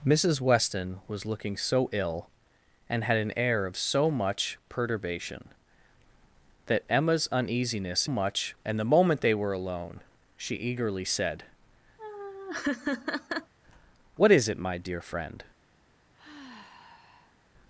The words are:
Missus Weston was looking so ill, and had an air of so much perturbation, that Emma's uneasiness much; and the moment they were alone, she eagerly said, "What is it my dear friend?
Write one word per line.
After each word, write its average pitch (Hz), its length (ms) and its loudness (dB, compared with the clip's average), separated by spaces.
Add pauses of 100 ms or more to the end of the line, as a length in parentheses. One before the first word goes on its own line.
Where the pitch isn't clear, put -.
Missus 151 380 4
Weston 107 540 2 (120)
was 104 200 -6
looking 104 280 -4
so 127 380 0
ill, 87 320 -2 (640)
and 117 140 0
had 113 140 2
an 107 200 0
air 117 300 0
of 92 100 -8
so 147 320 0
much 101 480 -2 (100)
perturbation, 107 840 -4 (1160)
that 117 240 2
Emma's 156 420 4
uneasiness 117 760 0
much; 101 480 -2 (120)
and 107 120 0
the 110 140 2
moment 170 300 6
they 113 120 6
were 101 200 0
alone, 90 480 -6 (340)
she - 200 -6
eagerly 110 500 -2
said, 82 380 -2 (2750)
"What 208 160 8
is 120 160 6
it 104 100 -2
my 90 180 -2
dear 87 240 -6
friend? - 440 -8 (2250)